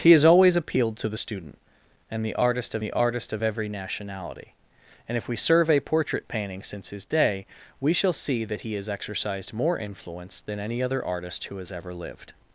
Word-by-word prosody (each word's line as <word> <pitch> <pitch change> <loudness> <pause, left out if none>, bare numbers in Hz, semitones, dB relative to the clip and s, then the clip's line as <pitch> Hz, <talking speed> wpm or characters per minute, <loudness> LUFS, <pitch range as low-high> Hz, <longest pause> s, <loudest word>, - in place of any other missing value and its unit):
He 170 - +9
has 155 -2 +9
always 180 +2 +9
appealed 125 -9 0
to 110 - -2
the 110 - -5
student 95 -9 -3 0.5
and 110 0 -4
the 110 - -3
artist 125 0 +1
of 110 -1 -3
the 105 - -4
artist 120 0 0
of 110 0 -4
every 110 -1 -1
nationality, 95 -1 -7 0.5
and 120 +1 -2
if 110 - -8
we 120 - -2
survey 165 +2 +5
portrait 155 +2 -1
painting 100 -4 -5
since 100 -3 -3
his 100 -1 -6
day, 105 -11 +2 0.3
we 145 +4 +2
shall 180 0 +3
see 120 -7 0
that 105 -1 -5
he 110 - -6
has 100 0 -4
exercised 100 -1 -3
more 155 +11 0
influence 90 -3 -6
than 105 -1 -7
any 115 +5 -3
other 130 0 -1
artist 90 -1 -4
who 100 - -8
has 95 0 -4
ever 90 -1 -8
lived. 85 -1 -11
110 Hz, 200 wpm, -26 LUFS, 100-125 Hz, 0.5 s, He